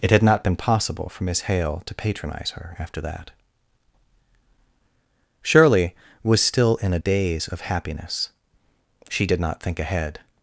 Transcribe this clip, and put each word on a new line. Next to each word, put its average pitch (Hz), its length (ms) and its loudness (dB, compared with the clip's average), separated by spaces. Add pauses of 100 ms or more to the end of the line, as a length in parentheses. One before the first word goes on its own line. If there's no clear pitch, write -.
It 95 100 2
had 107 120 6
not 107 200 4
been 90 120 2
possible 85 540 -2
for - 140 -8
Miss 87 180 -2
Hale 82 440 -2
to - 80 -14
patronize - 600 -6
her 85 240 -14
after 78 220 -6
that. 80 300 -6 (2000)
Shirley 113 520 6 (280)
was 110 180 4
still 117 360 2
in 95 160 -2
a 87 60 0
daze 90 520 -2
of - 140 -8
happiness. - 680 -6 (760)
She - 180 0
did 90 160 2
not 80 220 -2
think 87 180 -4
ahead. 78 400 -4 (240)